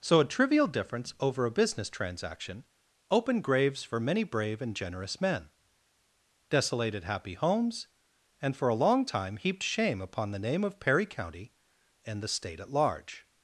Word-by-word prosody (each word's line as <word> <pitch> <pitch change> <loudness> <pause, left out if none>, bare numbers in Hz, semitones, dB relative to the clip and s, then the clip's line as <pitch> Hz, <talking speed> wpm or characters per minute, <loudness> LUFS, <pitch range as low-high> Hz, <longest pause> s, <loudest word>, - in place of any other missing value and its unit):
So 165 -2 +7
a 150 - +6
trivial 290 +3 +5
difference 120 - -4
over 135 -2 +1
a 120 - -1
business 220 - +1
transaction 90 -1 -7 0.5
opened 230 0 +3
graves 135 0 +3
for 115 - -3
many 220 - +1
brave 110 - -3
and 115 -5 -5
generous 95 - -6
men, 185 - -1 1.0
desolated 110 -5 +1
happy 95 -1 -5
homes, 230 - 0 0.5
and 135 -2 -2
for 135 -2 +1
a 115 - +3
long 245 - +5
time 95 - -4
heaped 185 - -2
shame 220 - +1
upon 100 +3 -5
the 100 - -6
name 150 - -1
of 200 0 -4
Perry 205 - +4
County 95 - -10 0.5
and 105 -2 -7
the 110 - -6
State 85 -5 -3
at - - -13
large. - - -1
130 Hz, 165 wpm, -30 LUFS, -, 1.0 s, So